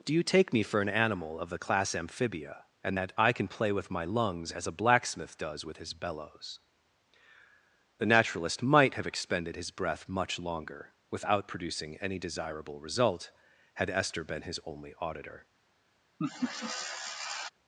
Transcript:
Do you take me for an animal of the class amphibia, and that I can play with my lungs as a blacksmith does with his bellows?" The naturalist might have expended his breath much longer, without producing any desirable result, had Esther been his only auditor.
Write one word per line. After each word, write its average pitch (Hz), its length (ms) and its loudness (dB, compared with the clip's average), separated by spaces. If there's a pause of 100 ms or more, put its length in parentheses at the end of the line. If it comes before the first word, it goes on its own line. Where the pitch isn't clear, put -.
Do 147 120 0
you 170 80 4
take 185 280 6
me 113 120 6
for 104 180 2
an 101 80 2
animal 95 500 2
of 87 120 -6
the - 80 -4
class 98 340 2
amphibia, 85 680 -4 (200)
and 95 140 0
that 92 220 -2
I 113 160 6
can 104 160 0
play 107 240 0
with 98 180 -2
my 87 140 -2
lungs 87 480 -2
as 87 140 -6
a 95 60 -4
blacksmith 104 680 2
does 76 260 -6
with 78 140 -10
his 80 160 -10
bellows?" 82 640 -8 (1400)
The - 80 -2
naturalist 104 580 4
might 139 300 8
have 101 140 -4
expended 85 500 -4
his 85 140 -8
breath 85 360 -2
much 95 320 -2
longer, 85 540 -8 (180)
without 101 380 0
producing 82 480 -6
any 95 220 -4
desirable 78 600 -8
result, 90 520 0 (460)
had 92 120 0
Esther 95 340 -2
been 78 200 -6
his 82 240 -8
only 73 320 -10
auditor. 78 480 -8 (2250)